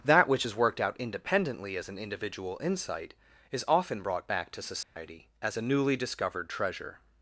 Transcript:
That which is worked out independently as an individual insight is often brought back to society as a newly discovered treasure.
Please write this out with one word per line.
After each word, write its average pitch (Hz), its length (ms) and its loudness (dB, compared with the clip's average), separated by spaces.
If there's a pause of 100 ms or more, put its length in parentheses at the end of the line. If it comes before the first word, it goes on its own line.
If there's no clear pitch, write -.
That 151 240 8
which 131 200 2
is 104 100 -4
worked 113 240 4
out 104 180 0
independently 117 760 -2
as 87 140 -6
an 98 80 -10
individual 98 640 -6
insight 139 540 -4 (360)
is 127 160 -4
often 156 340 2
brought 90 280 -4
back 92 240 -2
to 101 100 -10
society - 680 -10 (140)
as 107 140 -2
a 113 60 -2
newly 139 340 2
discovered 95 520 -4
treasure. - 520 -6 (220)